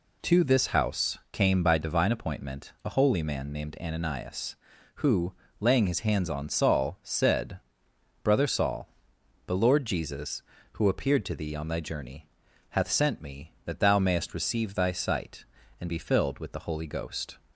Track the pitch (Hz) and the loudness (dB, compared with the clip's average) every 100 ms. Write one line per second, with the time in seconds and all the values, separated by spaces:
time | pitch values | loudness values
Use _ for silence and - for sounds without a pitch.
0 | _ _ - 180 139 131 - 78 62 - | _ _ 2 4 6 2 4 0 0 -4
1 | - - _ - 95 95 85 82 78 85 | -6 -8 _ 0 2 4 4 4 2 2
2 | 92 117 80 71 69 69 - _ 107 - | 2 0 -4 -6 -6 -10 -12 _ -4 2
3 | 139 95 78 71 69 73 76 - 85 80 | 2 2 0 -4 -4 -6 -6 -6 -4 -2
4 | 82 67 53 - - - _ - - - | -4 -4 -8 -10 -10 -12 _ -20 -20 -2
5 | 143 98 87 - _ _ 110 127 98 85 | 0 2 0 -6 _ _ 2 4 2 0
6 | 107 104 87 71 73 - 135 80 67 - | 0 0 0 -4 -4 0 2 2 0 -6
7 | - - 127 73 64 90 _ _ _ _ | -8 0 2 2 -2 -12 _ _ _ _
8 | _ _ 107 107 139 - 76 57 - _ | _ _ 2 2 2 0 0 -2 -10 _
9 | _ _ _ _ - 92 113 147 123 90 | _ _ _ _ -4 2 4 4 2 -2
10 | 73 71 71 - _ - _ - 104 - | -2 -6 -8 -10 _ -20 _ 2 2 2
11 | 135 139 - 76 78 76 78 82 78 78 | 2 2 0 -4 -2 -4 -2 -2 -2 -6
12 | 65 69 - _ _ _ _ - 92 - | -6 -14 -18 _ _ _ _ -2 0 2
13 | 151 113 73 69 73 _ - 78 101 101 | 0 -2 -10 -10 -14 _ -8 2 4 6
14 | 95 87 - 85 - 113 107 98 92 92 | 4 2 0 -6 -2 -2 -2 0 0 0
15 | - 73 50 - - _ - - 87 80 | -2 -2 -4 -16 -20 _ -20 -10 -4 -4
16 | - 127 73 69 78 78 - 78 80 67 | 2 2 2 -2 -8 -6 -4 -4 -4 -6
17 | - - - - _ | -6 -10 -12 -14 _